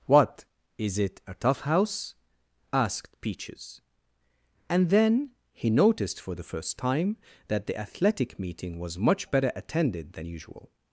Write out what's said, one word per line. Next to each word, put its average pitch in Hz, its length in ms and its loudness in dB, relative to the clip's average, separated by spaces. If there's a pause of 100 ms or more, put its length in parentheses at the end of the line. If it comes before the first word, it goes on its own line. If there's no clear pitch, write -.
"What - 400 4 (320)
is 104 200 -2
it 98 300 -2
a 95 60 -10
tough 131 280 0
house?" 175 540 -2 (580)
asked - 480 -2
Peaches, - 600 -10 (880)
and 180 200 4
then 220 420 4 (220)
he - 160 -2
noticed 135 500 4
for 92 160 -8
the 85 80 -8
first - 340 -8
time 160 400 -2 (300)
that 104 200 -2
the 92 100 -4
athletic - 640 -2
meeting 87 400 -6
was 87 180 -6
much 135 320 0
better 135 260 0
attended 90 580 -4
than 82 140 -8
usual. - 460 -12 (220)